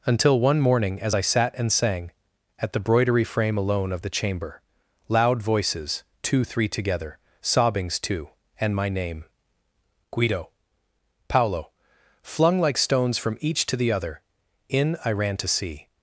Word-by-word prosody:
Until 125 +1 +5
one 140 +5 +4
morning, 120 -8 +2
as 110 -1 -1
I 100 - +2
sat 120 +4 +2
and 115 -4 0
sang 90 -8 +1 0.5
At - - -4
the - - 0
broidery 120 +2 +3
frame 110 -1 -1
alone 100 -1 -1
of' 90 -2 -5
the 100 - -5
chamber, 95 -3 -4 0.5
loud 115 +1 +3
Voices, 100 -8 -1 0.2
two, 130 -3 +2
three 110 -2 -1
together, 90 -8 -4 0.2
sobbings 100 -6 +2
too, - - -4 0.3
And 105 -2 0
my 100 0 -1
name, 85 -4 -5 0.9
"Guido," 115 -2 -1 0.8
"Paolo," - - +1 0.5
flung 170 +3 +3
like 150 -6 +2
stones 125 -3 +2
From 110 -1 -3
each 155 +2 0
to - - 0
the 125 -2 +1
other! - - -4 0.5
In 145 +5 +1
I 115 - +1
ran 100 -1 -1
to - - -3
see. 80 -6 -2
110 Hz, 155 wpm, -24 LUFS, 95-125 Hz, 0.9 s, Until